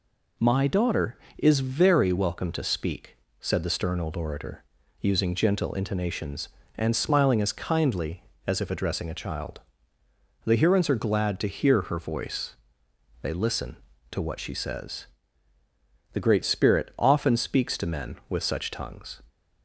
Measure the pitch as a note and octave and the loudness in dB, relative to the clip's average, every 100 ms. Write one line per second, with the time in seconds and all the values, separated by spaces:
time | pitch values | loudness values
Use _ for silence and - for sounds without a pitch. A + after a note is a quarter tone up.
0 | _ _ _ _ A#2 C3 C#3 F#3+ A#3+ G#2+ | _ _ _ _ 2 4 2 2 2 0
1 | F2 - - - D3+ C#3 C3 C3+ F#3+ E3+ | -2 -6 -20 2 2 4 -2 2 4 6
2 | F#2+ F2+ F#2 - F2 - - - F2 D#2 | 4 2 0 -2 -6 -4 -6 -4 -4 -6
3 | - _ _ _ - F#2 E2 - F2+ F2+ | -12 _ _ _ -2 -2 0 -2 -2 0
4 | D#2+ E2 D#2 D2 - - _ _ _ _ | -2 -2 -4 -4 -8 -12 _ _ _ _
5 | G2+ F#2 F#2 F#2 G#2+ G2+ F2 - G2 F#2 | 0 2 0 2 2 2 -2 -4 -4 -2
6 | F2 - D2 D2 - - _ - A2+ A#2 | -2 -4 -8 -8 -12 -16 _ -4 -2 0
7 | - D3 C#3 A2+ G#2 - - D#3+ D3+ F#2+ | 2 4 4 4 0 -4 -2 2 2 0
8 | D#2 F#2 _ _ - F#2+ G2+ F#2 F2+ - | -4 -6 _ _ -4 -2 -2 -2 -2 -2
9 | E2 - G2 D2+ D2 - _ _ _ _ | -6 -6 -6 -6 -6 -12 _ _ _ _
10 | _ _ _ _ - A2+ D#3+ F#3+ E3 B2+ | _ _ _ _ 2 4 6 4 2 0
11 | A2 G#2+ G#2+ F#2+ G2+ - C#3 A#2 - E2 | 2 2 0 0 -4 0 4 4 2 -6
12 | - D#2 - - - - _ _ _ _ | -4 -6 -6 -8 -10 -16 _ _ _ _
13 | _ - C#2 E2+ A2+ - B1 - - _ | _ -10 -6 -2 -2 -2 -6 -10 -20 _
14 | _ - D#2+ - - - - B1 - - | _ -6 -4 -6 -8 -8 -6 -8 -8 -14
15 | - _ _ _ _ _ _ _ _ _ | -16 _ _ _ _ _ _ _ _ _
16 | _ G#2 A2+ G2+ - - C3+ F2 - - | _ -2 4 4 2 4 4 4 0 0
17 | B2 D3 C#3 A#2 - C3+ B2 - E2+ D#2 | 2 4 2 0 0 0 0 -4 -4 -4
18 | A#1+ - _ E2+ - C#2 - - A#1+ - | -6 -12 _ -4 -2 -4 -6 -8 -10 -12
19 | - - - _ _ _ | -16 -18 -20 _ _ _